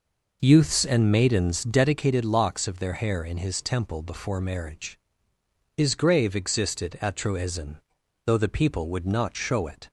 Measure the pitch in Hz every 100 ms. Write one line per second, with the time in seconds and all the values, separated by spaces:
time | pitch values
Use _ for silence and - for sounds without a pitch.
0 | _ _ _ _ 131 151 151 - - 123
1 | 107 107 127 104 90 87 117 127 139 143
2 | 139 127 113 113 98 - - 92 92 87
3 | 107 92 82 87 95 90 - 123 104 80
4 | 85 82 - 95 92 92 80 78 - -
5 | _ _ _ _ _ _ _ - 147 -
6 | 160 175 110 98 95 - 98 - 87 -
7 | 104 98 107 92 90 85 73 76 _ _
8 | _ _ - 113 104 - 151 92 82 90
9 | 90 110 107 - - 120 78 - -